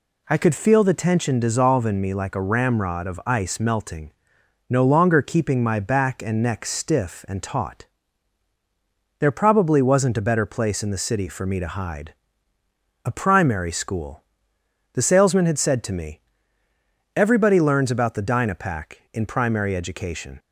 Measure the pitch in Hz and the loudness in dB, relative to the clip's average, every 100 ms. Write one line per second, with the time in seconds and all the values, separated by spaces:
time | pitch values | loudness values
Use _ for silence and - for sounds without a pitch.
0 | _ _ - 151 180 - 220 220 196 170 | _ _ -4 2 2 2 4 6 4 2
1 | 170 180 - 127 117 113 127 131 113 98 | 2 0 0 0 0 2 4 2 0 -2
2 | 95 98 98 98 95 113 127 113 95 87 | -2 -4 -4 -4 0 0 2 0 -2 -4
3 | 92 90 - 123 92 - 113 110 - 80 | -8 -8 -4 -2 -4 -4 -2 -2 -6 -12
4 | 78 _ _ _ _ _ _ 123 131 147 | -14 _ _ _ _ _ _ 2 4 4
5 | 180 160 - 170 147 131 117 110 98 135 | 4 2 2 -2 0 0 0 -2 -2 0
6 | 131 - 104 110 120 107 - - - 151 | -2 -4 -4 -2 -2 -4 -8 -10 -2 -2
7 | 87 - - 95 - 135 78 - - _ | -2 -12 -10 -10 -6 -6 -6 -12 -20 _
8 | _ _ _ _ _ _ _ _ _ _ | _ _ _ _ _ _ _ _ _ _
9 | _ _ 147 - 214 214 160 151 127 139 | _ _ -2 2 4 4 4 4 4 2
10 | 131 113 107 113 104 - 110 98 107 98 | 2 0 0 0 0 -2 -2 -2 -4 -6
11 | - 110 92 - 95 95 85 98 90 76 | -4 -4 -4 -6 -4 -4 -4 -6 -8 -10
12 | 78 _ _ _ _ _ _ _ _ _ | -14 _ _ _ _ _ _ _ _ _
13 | - - 190 190 156 101 87 - - 92 | -10 -4 2 4 4 0 -4 -6 -6 -8
14 | 71 - _ _ _ _ _ _ _ - | -8 -14 _ _ _ _ _ _ _ -4
15 | - 185 202 185 170 147 160 127 - 90 | 2 4 6 4 2 0 0 -2 -2 -8
16 | 78 76 _ _ _ _ _ _ _ _ | -8 -14 _ _ _ _ _ _ _ _
17 | _ - 208 240 214 190 147 139 127 120 | _ 0 2 4 4 4 4 2 0 0
18 | 117 - 98 123 117 90 98 80 - - | -2 -2 -2 0 -2 -4 -8 -8 -10 -20
19 | _ 113 110 135 120 110 101 92 87 - | _ -8 -4 -2 -2 0 -2 -4 -6 -8
20 | 92 80 - 67 _ | -8 -8 -12 -18 _